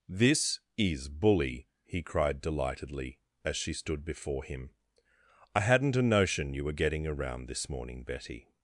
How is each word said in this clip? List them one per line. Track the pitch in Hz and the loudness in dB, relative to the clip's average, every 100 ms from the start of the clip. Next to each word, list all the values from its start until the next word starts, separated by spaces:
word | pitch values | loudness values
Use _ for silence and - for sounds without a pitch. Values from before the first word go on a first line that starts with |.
| - | -10
"This | 92 123 151 - - _ - | 4 6 6 0 -4 _ 0
is | 98 71 69 | 0 0 -6
bully," | 76 107 98 67 64 - _ | 4 6 6 2 -4 -12 _
he | _ 90 | _ -8
cried | 80 85 73 69 | -2 2 2 0
delightedly, | 82 76 65 65 67 69 65 - _ _ | -4 -2 -2 -4 -8 -8 -8 -12 _ _
as | 78 | -6
she | 73 - | -4 -6
stood | 78 - 76 | -6 -4 -6
before | 78 76 - 67 | -6 -8 -6 -6
him. | - 67 65 _ _ _ _ _ _ _ - | -6 -10 -10 _ _ _ _ _ _ _ -4
"I | - | 0
hadn't | 101 127 139 | 4 4 4
a | 127 | 2
notion | 123 104 92 - 71 | 6 6 4 2 -2
you | 69 | -2
were | 73 | -4
getting | 76 78 78 | 0 0 0
around | 78 71 67 62 | -4 -4 -4 -6
this | 64 64 - | -8 -8 -6
morning, | 67 62 64 | -8 -8 -10
Betty." | 62 62 - 57 _ _ | -8 -10 -8 -14 _ _